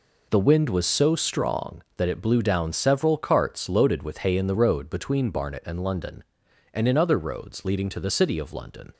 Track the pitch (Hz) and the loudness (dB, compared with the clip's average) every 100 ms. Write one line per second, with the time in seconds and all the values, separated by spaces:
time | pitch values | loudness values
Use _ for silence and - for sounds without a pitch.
0 | _ _ _ 104 101 156 151 92 - - | _ _ _ 2 6 4 4 0 0 2
1 | 147 165 - - - - - - _ - | 2 2 -2 -2 -2 -2 -6 -14 _ -2
2 | 90 82 110 120 104 90 82 - 131 139 | -2 0 2 2 2 0 0 0 2 2
3 | 160 156 - 143 71 - - 92 131 76 | 2 0 2 2 2 -6 0 2 4 2
4 | 76 - 95 92 95 95 117 76 69 82 | -4 -4 0 0 0 2 2 2 -4 -8
5 | - 139 123 69 71 69 - 87 95 92 | -2 -2 0 -2 -4 -8 -8 -4 -2 -4
6 | - - - _ _ _ _ - 117 135 | -6 -12 -20 _ _ _ _ -2 2 2
7 | 175 113 76 57 - - 95 98 98 90 | 2 0 -2 -8 -10 -8 -2 -2 -2 -4
8 | 87 - 185 82 73 69 53 53 50 | -4 0 0 0 -4 -10 -12 -16 -18